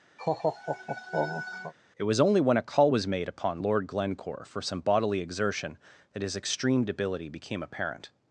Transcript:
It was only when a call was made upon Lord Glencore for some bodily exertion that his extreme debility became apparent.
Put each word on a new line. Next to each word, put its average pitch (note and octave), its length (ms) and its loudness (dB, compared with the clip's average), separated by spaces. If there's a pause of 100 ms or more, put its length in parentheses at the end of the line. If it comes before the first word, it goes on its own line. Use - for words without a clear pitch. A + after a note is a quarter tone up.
(2000)
It G#2+ 60 -4
was A2 160 2
only F#3 220 6
when B2+ 160 6
a A2 60 2
call D3 280 6
was A2 180 2
made F#2 220 -2
upon F2 340 -4
Lord G2+ 240 2
Glencore F#2 600 -4
for - 160 -8
some F#2 180 -4
bodily G2+ 400 4
exertion F2+ 580 -2 (360)
that G2+ 80 -6
his G2 160 -4
extreme C3 480 2
debility F#2 420 -2
became E2 340 -8
apparent. D#2+ 500 -6 (200)